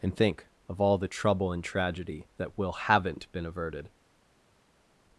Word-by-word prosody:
And 95 Hz, 0 st, -2 dB
think 105 Hz, -2 st, +2 dB, 0.2 s
of 90 Hz, -, -9 dB
all 100 Hz, 0 st, +6 dB
the 95 Hz, -, -3 dB
trouble 95 Hz, -3 st, +2 dB
and 85 Hz, -1 st, -5 dB
tragedy 90 Hz, -4 st, -3 dB
that -, -, -7 dB
will -, -, -1 dB
haven't -, -, +3 dB
been 90 Hz, -2 st, -6 dB
averted. 80 Hz, -1 st, -7 dB
90 Hz, 150 wpm, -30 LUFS, 85-100 Hz, 0.2 s, all